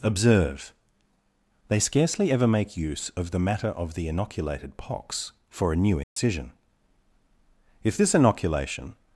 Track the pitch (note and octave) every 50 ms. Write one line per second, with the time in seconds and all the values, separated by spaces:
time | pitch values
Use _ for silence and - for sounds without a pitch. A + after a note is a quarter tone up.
0 | - G#2+ G#2+ F#2 G#2+ A#2+ A2+ G2 E2+ C#2 C#2 - - - _ _ _ _ _ _
1 | _ _ _ _ _ _ _ _ _ _ _ _ _ _ A2 G#2+ - - - C3+
2 | D#3+ D#3+ - - G#3 E3+ C3 A#2+ B2 A#2 A2 G#2+ G2+ - - F2 D#2+ D2+ C#2+ -
3 | - - _ - F2 E2+ F2+ F2+ F2+ F#2+ G#2+ G2+ - A2 - - F2 E2 D#2+ F2+
4 | E2 D#2+ D#2 F2 G#2 - - - D#2+ D2 D2 C2+ - C2+ - - - - B2+ -
5 | - - - - - - _ _ _ _ - - G2 E2+ D#2+ E2+ F#2+ G#2 F#2 D2
6 | C#2+ _ _ - - A#2+ F#2 D#2 B1+ B1 _ _ _ _ _ _ _ _ _ _
7 | _ _ _ _ _ _ _ _ _ _ _ _ _ _ _ _ - A2 - -
8 | G#3 F#3+ - E3+ C3+ A2+ G2+ - - F2 D#2 C#2+ C#2 - - - B1+ - - _
9 | _ _ _